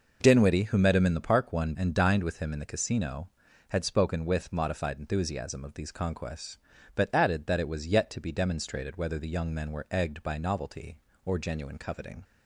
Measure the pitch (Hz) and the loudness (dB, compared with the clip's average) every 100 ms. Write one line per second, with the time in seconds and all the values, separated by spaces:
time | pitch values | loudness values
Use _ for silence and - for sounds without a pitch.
0 | _ _ 131 127 101 90 107 104 95 95 | _ _ 8 8 8 4 2 4 6 6
1 | 92 82 - 117 - 82 80 78 92 82 | 4 2 2 2 2 -2 -2 0 0 2
2 | 92 101 85 - 78 73 73 - - 120 | 4 4 0 -4 -6 -6 -8 -8 -2 -2
3 | 76 67 87 _ _ _ _ 95 - - | -2 -6 -12 _ _ _ _ -4 0 2
4 | 90 82 80 90 - 85 78 76 76 69 | 2 0 0 0 0 -2 -2 -2 -6 -6
5 | 73 98 82 69 62 67 71 - 78 - | -4 -2 -2 -4 -8 -10 -10 -12 -12 -6
6 | 87 78 64 - - - _ - - - | -6 -4 -10 -10 -14 -18 _ -20 -8 -2
7 | 98 151 143 80 78 87 78 80 78 107 | 2 2 2 0 -2 -2 -2 -4 2 2
8 | - - 82 78 92 82 - 73 67 85 | 2 -8 -6 -2 -2 -2 -6 -8 -8 -6
9 | 82 78 80 85 82 80 76 76 - 95 | -4 -4 -4 -4 -4 -4 -6 -8 -4 -2
10 | 85 76 - 76 85 98 73 - - - | -2 -4 -6 -4 -2 -4 -6 -10 -14 -18
11 | _ _ - 90 85 78 69 - - - | _ _ -4 -2 -2 -6 -6 -10 -10 -10
12 | - - - _ | -10 -14 -18 _